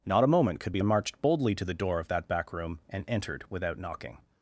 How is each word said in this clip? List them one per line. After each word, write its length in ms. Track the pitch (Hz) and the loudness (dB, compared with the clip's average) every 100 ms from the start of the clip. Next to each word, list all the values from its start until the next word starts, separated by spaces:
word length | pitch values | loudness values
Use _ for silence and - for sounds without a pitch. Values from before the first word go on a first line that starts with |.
Not 180 | - 98 | 4 4
a 40 | 131 | 6
moment 320 | 175 117 78 | 6 4 0
could 140 | - | -2
be 100 | 95 | 0
I 60 | |
marched 380 | 101 107 101 - | 4 2 0 -2
boldly 340 | 143 165 120 | 0 2 2
to 100 | 98 | 0
the 80 | 92 | -2
door 260 | 85 98 85 | -2 -2 -2
of 80 | 82 | -2
that 200 | 87 - | -4 -2
back 260 | 87 - | -4 -4
room 260 | 87 82 82 _ | -6 -6 -8 _
and 140 | 98 95 | -10 -4
entered 380 | 113 - 71 - | -4 -4 -10 -8
without 300 | 95 87 82 | -6 -4 -6
knocking. 400 | 90 82 64 57 _ _ | -10 -10 -12 -16 _ _